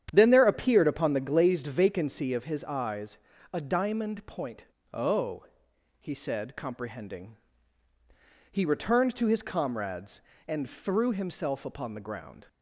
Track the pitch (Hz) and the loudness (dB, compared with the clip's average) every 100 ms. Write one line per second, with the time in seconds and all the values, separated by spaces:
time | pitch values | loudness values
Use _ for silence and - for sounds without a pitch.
0 | - 160 226 254 233 - - 226 151 143 | 4 6 8 8 6 4 4 6 6 4
1 | 160 139 131 156 180 175 139 135 190 190 | 2 2 2 4 4 2 -2 2 2 2
2 | 147 - 131 123 147 147 - 139 120 104 | -4 -2 -2 -2 -4 -6 -4 -4 -4 -4
3 | 104 - _ _ - 175 143 175 208 220 | -8 -14 _ _ -8 -8 -2 -2 0 -4
4 | 214 214 - - 135 - - _ _ - | -4 -8 -10 -10 -8 -10 -20 _ _ -4
5 | 131 208 117 90 - _ _ _ _ _ | 0 0 -2 -8 -16 _ _ _ _ _
6 | - 143 - 113 113 - 139 123 120 110 | -10 -8 -4 -4 -6 -8 -10 -8 -10 -10
7 | 104 92 95 110 _ _ _ _ _ _ | -10 -10 -12 -20 _ _ _ _ _ _
8 | _ _ _ _ _ - 170 147 - 240 | _ _ _ _ _ -2 0 0 2 2
9 | 262 - 226 220 - 180 139 117 98 90 | 2 0 0 0 0 -2 -2 -2 -4 -6
10 | 101 - _ _ - 151 127 - - 190 | -10 -20 _ _ -6 -6 -6 -8 -2 0
11 | 247 196 185 - 151 135 131 - 120 107 | 0 -2 -6 -4 -4 -4 -8 -8 -8 -8
12 | 104 101 80 60 - _ | -8 -10 -10 -20 -20 _